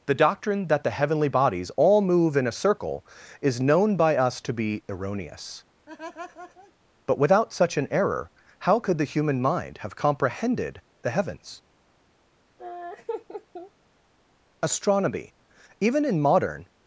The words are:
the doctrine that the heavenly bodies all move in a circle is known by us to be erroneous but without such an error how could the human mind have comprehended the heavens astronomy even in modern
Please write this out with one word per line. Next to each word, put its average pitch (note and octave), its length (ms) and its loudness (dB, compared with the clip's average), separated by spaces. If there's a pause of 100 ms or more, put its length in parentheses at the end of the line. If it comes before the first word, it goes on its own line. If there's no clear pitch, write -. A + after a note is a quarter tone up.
the C#3 80 2
doctrine G3 500 0
that D3+ 180 0
the A2 140 -2
heavenly D3+ 320 2
bodies A2+ 480 0
all G3 240 6
move F3 340 2
in C3 120 2
a A2+ 100 -4
circle E2+ 480 -2 (340)
is B2+ 220 0
known F3 360 4
by D#3+ 200 2
us B2+ 240 0
to - 120 -6
be G#2+ 360 -2
erroneous G2 760 -8 (1400)
but B2+ 100 2
without F3+ 360 4
such - 240 0
an C#3 140 -2
error A#2+ 380 -2 (300)
how A3 220 2
could F3+ 180 0
the D3+ 140 -2
human D3 280 0
mind C3 380 -2
have - 160 -10
comprehended C#3 880 -2 (220)
the A#2+ 80 -2
heavens D3 500 -6 (3000)
astronomy D#3+ 720 0 (460)
even C4+ 260 2
in F3+ 160 0
modern G2+ 460 2 (180)